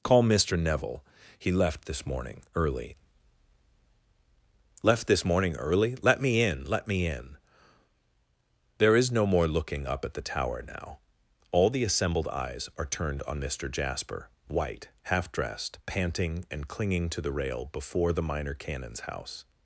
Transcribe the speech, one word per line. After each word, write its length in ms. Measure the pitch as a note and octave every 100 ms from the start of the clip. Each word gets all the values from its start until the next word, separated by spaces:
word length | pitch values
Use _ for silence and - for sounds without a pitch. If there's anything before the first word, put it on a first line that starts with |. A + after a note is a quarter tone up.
Call 200 | - B2+
Mister 340 | A#2 G#2+ - F2
Neville!" 480 | D#2+ D2 A1+ B1 - - - -
"He 140 | F#2+
left 340 | F2+ F2 D#2
this 220 | - - C2
morning, 340 | B1+ B1 G1+ -
early." 400 | - D#2 B1 A#1+ - _ _ _ _ _ _ _ _ _ _ _ _ _ _ _ _ _ -
"Left 240 | G#2 A#2
this 180 | - F#2+
morning 320 | F#2 F2 F#2 C2+
early? 380 | C#2 F#2 A2+ B2+
Let 180 | A#2+ B2
me 220 | C3 A#2
in! 240 | A2+ C#2
let 220 | C#2+ G#2+ -
me 180 | F#2+
in!" 320 | E2+ C2 B1+ C#2+ _ _ _ _ _ _ _ _ _ _ _ _ _ _
There 160 | G#2+
is 160 | A#2 B2+
no 160 | A#2 G#2
more 200 | F2+ E2
looking 380 | D#2+ - D2
up 180 | C2+ C2+
at 120 | C2
the 120 | - -
tower, 360 | - B1 A#1+
now. 340 | - - - B1+ _ _ _ _ _
All 180 | F2 G2
the 140 | C3
assembled 440 | G#2+ - F#2 E2 D2+
eyes 380 | C#2 B1+ B1 - -
are 180 | D2+ -
turned 240 | D#2+ C#2 -
on 120 | D2
Mister 300 | C2+ - C2+
Jasper, 600 | C2+ C#2 - - G1+ - _ -
white, 400 | D#2 C#2+ G1+ - _
half 280 | - F#2 F2
dressed, 460 | - A#1+ G#1 - -
panting, 600 | - G2+ F2 E2 E2+ E2+ -
and 180 | D2 C#2+
clinging 440 | - G#2 F2+ E2+
to 100 | -
the 100 | C#2+
rail 340 | C#2 C2+ B1
before 460 | C2 - - F2+ E2+
the 140 | E2
Minor 300 | D#2+ D2 C#2+
Canon's 460 | C#2 - C#2 A#1+ A1+
house. 440 | - G1+ - - - _